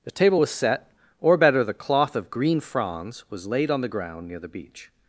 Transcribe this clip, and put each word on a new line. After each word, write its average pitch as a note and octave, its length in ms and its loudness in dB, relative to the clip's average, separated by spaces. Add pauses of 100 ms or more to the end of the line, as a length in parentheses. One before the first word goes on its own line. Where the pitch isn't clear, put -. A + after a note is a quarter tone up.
The - 80 -14
table F#3+ 300 4
was D3 120 2
set - 400 -2 (300)
or, E3+ 160 6
better, C3+ 280 4
the G#2 80 -4
cloth C#3+ 420 0
of G#2 160 -4
green D3+ 320 0
fronds G2 720 -6
was F#2+ 160 -10
laid C#3 240 -2
on C#3 100 -2
the B2 80 -6
ground F2 400 -8
near F2 120 -12
the E2+ 100 -12
beach. - 420 -16 (180)